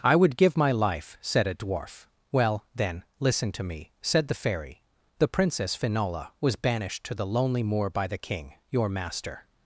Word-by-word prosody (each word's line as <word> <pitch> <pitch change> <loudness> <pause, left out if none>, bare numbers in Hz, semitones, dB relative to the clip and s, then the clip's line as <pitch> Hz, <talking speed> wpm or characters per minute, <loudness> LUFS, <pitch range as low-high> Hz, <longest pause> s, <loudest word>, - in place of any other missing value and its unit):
I 130 +6 +8
would 170 -6 +6
give 185 -4 +6
my 145 -3 +5
life," 105 - -1
said - - +3
a - - -2
dwarf." - - -7 0.2
Well, 110 -5 +2
then, 95 -6 -2 0.2
listen 130 -5 +2
to 90 - -6
me," 85 -2 -9
said 160 -3 +3
the - - 0
fairy." 85 - -4 0.4
The - - +6
Princess 150 - +1
Finola 105 - -2
was 140 -6 +3
banished 110 -4 -2
to - - -5
the 105 - -3
lonely 125 +4 +1
moor 105 -2 0
by 95 0 -2
the 100 - -5
king, 80 -8 -7 0.2
your 115 -5 +2
master. 95 -3 -6
105 Hz, 185 wpm, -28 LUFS, 95-130 Hz, 0.4 s, I